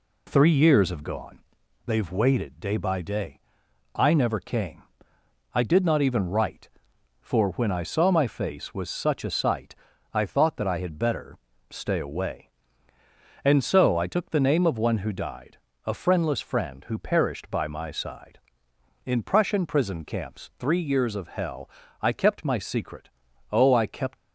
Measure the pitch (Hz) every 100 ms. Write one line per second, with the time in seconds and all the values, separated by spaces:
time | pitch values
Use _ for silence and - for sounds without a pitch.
0 | _ _ - - 160 147 165 123 92 82
1 | 78 71 62 - _ _ _ _ - 113
2 | 87 92 127 131 73 - 98 107 95 95
3 | 85 104 85 - _ _ _ _ _ -
4 | 135 165 120 107 - 120 90 - _ _
5 | _ _ _ _ _ 117 120 180 180 151
6 | 139 120 90 104 107 - - _ _ _
7 | _ _ - 120 101 85 113 90 92 -
8 | 185 175 127 - 92 73 - 95 90 -
9 | 147 - 104 - 123 78 - - _ _
10 | _ 110 104 - 160 - 101 90 90 76
11 | 120 85 65 - _ _ _ - - 92
12 | 71 78 92 65 _ _ _ _ _ _
13 | _ _ _ - 139 147 - 147 131 85
14 | 90 90 - 151 135 165 175 113 117 110
15 | 104 95 78 64 62 _ _ _ - 110
16 | - 180 160 143 - 123 80 67 - 110
17 | - 165 107 78 - 87 78 76 80 -
18 | - 65 - - _ _ _ _ _ _
19 | - 123 - 214 202 202 175 147 101 87
20 | 78 101 71 - - _ 127 180 156 139
21 | 120 101 87 - 87 65 67 - - _
22 | 113 - 196 - 147 117 - 120 92 67
23 | _ _ _ _ _ 107 135 120 107 -
24 | 131 _ _